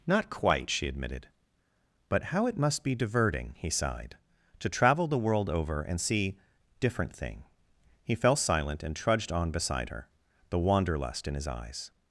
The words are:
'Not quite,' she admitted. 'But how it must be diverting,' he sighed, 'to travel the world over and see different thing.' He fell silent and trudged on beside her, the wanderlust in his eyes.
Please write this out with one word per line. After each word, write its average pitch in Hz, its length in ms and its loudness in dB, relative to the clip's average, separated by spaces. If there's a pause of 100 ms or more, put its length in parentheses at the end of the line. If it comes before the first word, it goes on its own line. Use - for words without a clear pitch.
'Not 202 220 2
quite,' 69 400 2
she - 180 -2
admitted. 65 400 -6 (800)
'But 101 140 2
how 208 240 0
it 233 100 -4
must 147 260 0
be 135 120 0
diverting,' 107 600 0
he 80 120 -4
sighed, 62 480 -4 (420)
'to - 100 -4
travel 147 380 4
the 147 100 0
world 110 320 2
over 78 320 0
and 87 200 -2
see 98 360 0 (420)
different 117 360 -2
thing.' 60 300 -8 (580)
He 117 120 0
fell 123 200 4
silent 76 480 0
and 78 120 -4
trudged 110 360 0
on 85 200 0
beside 67 380 -2
her, - 200 -12 (400)
the 87 100 0
wanderlust 87 680 2
in 73 80 -4
his 71 120 -4
eyes. 58 440 -10 (180)